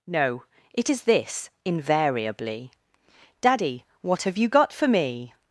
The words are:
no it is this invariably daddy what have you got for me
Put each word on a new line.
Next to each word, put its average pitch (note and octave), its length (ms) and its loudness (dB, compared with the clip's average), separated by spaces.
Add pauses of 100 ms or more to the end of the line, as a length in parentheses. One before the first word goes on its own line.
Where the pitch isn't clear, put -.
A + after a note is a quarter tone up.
no C#3 380 0 (280)
it A#3+ 160 -2
is C#4 160 -2
this - 480 0 (140)
invariably C3 1040 -2 (720)
daddy G3 460 0 (160)
what F3+ 220 -2
have F#3 120 -2
you A3+ 100 2
got C#4+ 240 4
for - 160 -2
me B2+ 460 0 (180)